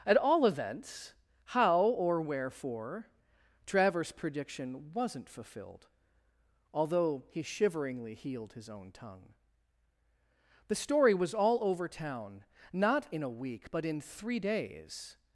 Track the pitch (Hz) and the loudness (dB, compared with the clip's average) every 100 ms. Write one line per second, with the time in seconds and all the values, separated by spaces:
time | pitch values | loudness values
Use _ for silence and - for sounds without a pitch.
0 | - 208 262 311 226 139 104 131 - - | 6 6 6 6 4 4 -6 -8 -12 -16
1 | - _ _ _ - 247 202 170 214 247 | -16 _ _ _ -4 4 6 6 6 4
2 | 175 170 156 139 131 - 135 113 113 196 | 2 2 0 -2 -4 -6 -6 -6 -6 -10
3 | - _ _ _ _ _ - 196 196 175 | -14 _ _ _ _ _ 0 4 4 2
4 | 156 - 165 147 139 - 127 131 151 196 | -4 -6 -6 -4 -8 -8 -8 -8 -8 -4
5 | 247 135 - - 110 110 95 90 _ _ | -4 -6 -14 -16 -14 -14 -14 -16 _ _
6 | _ _ _ _ _ _ _ 147 156 175 | _ _ _ _ _ _ _ -2 0 2
7 | 170 139 - 170 151 - 208 165 135 127 | 2 0 -6 -8 -8 2 2 2 -4 -4
8 | 113 110 143 123 107 123 107 104 95 - | -10 -10 -8 -8 -8 -12 -14 -14 -14 -16
9 | 117 95 95 _ _ _ _ _ _ _ | -16 -16 -20 _ _ _ _ _ _ _
10 | _ _ _ _ _ _ _ 214 - 294 | _ _ _ _ _ _ _ -6 2 6
11 | 254 190 175 220 208 240 202 180 170 - | 6 6 0 2 2 4 0 0 -4 -6
12 | 156 127 101 98 - _ - 180 208 285 | -8 -6 -10 -14 -20 _ -8 0 2 2
13 | - 160 139 117 131 113 - 165 160 156 | -2 -6 -6 -6 -8 -8 -6 -4 -4 -6
14 | - - 214 240 190 214 107 76 78 - | -8 -10 -4 -2 -2 -2 -4 -10 -14 -14
15 | - - _ | -14 -20 _